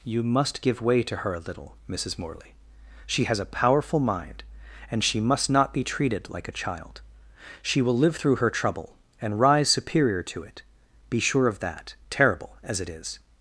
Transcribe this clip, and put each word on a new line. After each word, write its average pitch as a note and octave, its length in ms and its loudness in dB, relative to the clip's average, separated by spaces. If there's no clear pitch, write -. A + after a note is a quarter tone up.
"You A#2 200 -2
must B2 400 0
give B2 180 0
way A#2+ 220 4
to G#2+ 140 -6
her F#2+ 180 -4
a E2+ 100 -10
little, D2 320 -12
Missus F#2 300 -6
Morley. - 380 -12
She B2 200 0
has A2 120 0
a G2 160 -6
powerful C#3+ 460 2
mind, F#2+ 440 -2
and A2+ 140 0
she - 160 0
must B2+ 300 2
not C3+ 240 4
be C3 100 0
treated A#2+ 460 -2
like F2+ 180 -8
a - 80 -10
child. - 460 -8
She - 200 0
will A#2+ 160 4
live D#3+ 180 4
through C#3+ 220 2
her A2+ 160 2
trouble, - 460 -4
and G#2+ 200 -2
rise C#3+ 300 6
superior B2 540 2
to E2+ 200 -10
it, - 180 -18
be A#2+ 100 0
sure C3 280 4
of G#2+ 140 -2
that; - 340 -8
terrible - 500 2
as G2 180 -4
it F2+ 120 -6
is." D#2+ 280 -12